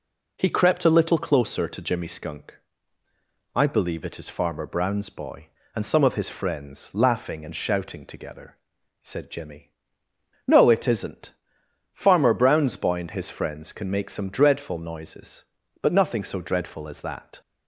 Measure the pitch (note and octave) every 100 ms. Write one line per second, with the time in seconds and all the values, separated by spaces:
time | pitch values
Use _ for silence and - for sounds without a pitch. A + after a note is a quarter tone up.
0 | _ _ _ _ F#3+ - F3+ F3+ E3+ E3
1 | D#3+ D#3+ - C3+ A2+ - E2 - E2 F2
2 | E2+ - E2+ D2 - - _ _ _ _
3 | _ _ _ _ _ - C#3+ A#2 F2 D#2+
4 | F2 - - - F2 D#2 D2+ F2 F#2 G2+
5 | F#2+ - C#2+ D#2 D#2 _ _ - G#2 D#3
6 | C#3 - - - F#2 D#2 C#2+ - - G2
7 | B2+ A2+ - D#2 D#2 - - G2+ - D#2
8 | C#2+ - D2 - - _ _ _ _ _
9 | - F#2 D#2 - D2+ D2 _ _ _ _
10 | _ _ _ _ - D4 C3+ A2+ - A#2
11 | E2 D2 - _ _ _ _ _ _ -
12 | - F3+ C3 G2+ B2+ D#3 C#3 - F#2 F2
13 | F2 G2 - - E2 D2+ E2 - G2 G2
14 | G2+ - F#2+ F2+ D3 C#3 - E2+ E2 E2
15 | D#2+ - - - _ _ _ _ D3+ F3
16 | F3+ A2 F#2+ F#2+ F2 F2+ F2 - D#2 D2
17 | E2 C#2 _ - _ _